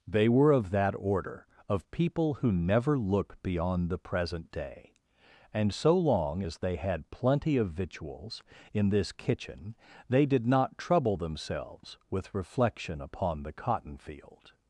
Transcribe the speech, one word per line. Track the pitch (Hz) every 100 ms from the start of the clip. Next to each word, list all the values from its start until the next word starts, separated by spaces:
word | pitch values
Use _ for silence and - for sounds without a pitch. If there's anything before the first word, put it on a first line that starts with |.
| -
They | 104 113
were | 123 151
of | 135 95
that | 98 98 -
order | 98 98 - - _ - -
of | 101 -
people | - 170 165 156
who | 131 123
never | 90 85 110 131 139
look | 98 98 90 -
beyond | 95 90 87 90 87
the | 90
present | - 92 87 85 80
day; | - 69 - - _ _ _ _ - _
and | 110 107
so | - 151 185
long | 160 104 76 85
as | 92 -
they | 92 90
had | 98 82 -
plenty | - 120 139 160 135
of | 101
victuals, | 78 87 - 80 67 104 - _ - -
in | 107 101
this | 101 -
kitchen, | - - 120 - 64 92 - - - -
they | 127 147
did | 131 117
not | 131 131 -
trouble | - 175 120 95
themselves | 82 76 - 78 60 - - - _
with | 95 -
reflection | 101 87 - 120 - - 78
upon | - - 90 78
the | 73
cotton | - - 101 78 71
field. | - 71 - - - _